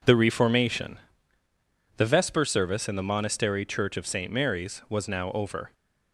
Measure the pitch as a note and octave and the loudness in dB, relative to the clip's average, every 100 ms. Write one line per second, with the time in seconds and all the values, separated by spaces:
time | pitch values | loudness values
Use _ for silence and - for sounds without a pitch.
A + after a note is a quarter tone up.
0 | - A#2+ A2+ - A#2+ A#2+ A#2+ - - - | 8 6 6 4 2 4 2 -2 -8 -14
1 | _ _ _ _ _ _ _ _ _ - | _ _ _ _ _ _ _ _ _ 0
2 | A2 D#3 - E3 C#3+ G#2+ F2+ G#2 - G2 | 4 4 2 -2 0 0 0 -2 -4 -4
3 | F#2+ G#2 G#2 - G#2+ G2 G2+ - G2+ - | -2 -2 -2 -2 -2 -2 -4 -4 -4 -4
4 | - G2+ F2+ A#2 C#3+ F2+ F2 - - G#2 | -6 -6 -4 -2 -2 -4 -6 -12 -6 -6
5 | G2+ F#2 F#2 G#2+ G2+ - - _ _ _ | -4 -4 -4 -4 -6 -8 -10 _ _ _
6 | _ | _